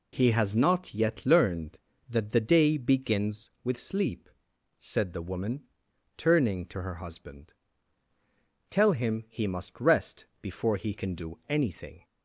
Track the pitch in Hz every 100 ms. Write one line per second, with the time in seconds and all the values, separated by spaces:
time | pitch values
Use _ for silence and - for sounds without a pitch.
0 | _ - 123 110 104 107 151 180 - 107
1 | 110 - 127 170 107 85 78 - _ _
2 | - 113 107 120 110 165 151 151 123 135
3 | 131 104 104 104 - _ 120 123 - 196
4 | 165 85 _ _ _ _ _ _ - 120
5 | 95 87 85 90 101 139 _ _ _ _
6 | _ - 165 170 120 92 90 98 92 87
7 | 87 - 76 71 78 _ _ _ _ _
8 | _ _ _ _ _ _ _ 190 214 135
9 | 120 110 113 - 104 90 - - 131 131
10 | - - - _ 98 - 117 101 110 98
11 | 98 85 80 82 - 147 120 - 73 85
12 | _ _